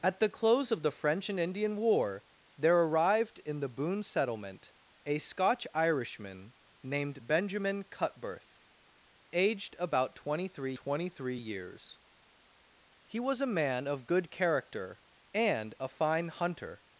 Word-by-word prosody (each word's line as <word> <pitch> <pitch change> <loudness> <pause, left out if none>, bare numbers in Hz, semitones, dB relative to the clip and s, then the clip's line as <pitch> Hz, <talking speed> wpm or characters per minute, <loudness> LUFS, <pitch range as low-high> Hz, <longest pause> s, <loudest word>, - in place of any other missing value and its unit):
At 185 +1 +2
the 215 - +5
close 235 +5 +3
of 225 - +1
the 150 - +2
French 155 +8 0
and 195 -3 -2
Indian 205 +5 0
War 205 - +2 0.3
there 160 +4 +6
arrived 170 +7 +4
in 150 -1 -4
the 140 -1 -3
Boone 155 - -2
settlement 110 - -3 0.3
a 145 +1 0
Scotch 195 +9 +2
Irishman 120 - -1 0.3
named 140 -1 -4
Benjamin 195 +4 +1
Cutbirth, 485 - -6 0.7
aged 200 +3 +2
about 150 -7 +1
twenty 155 +6 -3
three 135 -8 -6
twenty 145 +7 -2
three 130 -7 -6
years. 110 -7 -9 1.1
He 225 - -6
was 270 +2 0
a 275 - +2
man 140 - 0
of 135 -4 -4
good 175 +3 +2
character 175 -4 -1 0.3
and 200 - +2
a 130 - -3
fine 160 +5 0
hunter. 175 +1 -5
165 Hz, 140 wpm, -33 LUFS, 135-195 Hz, 1.1 s, there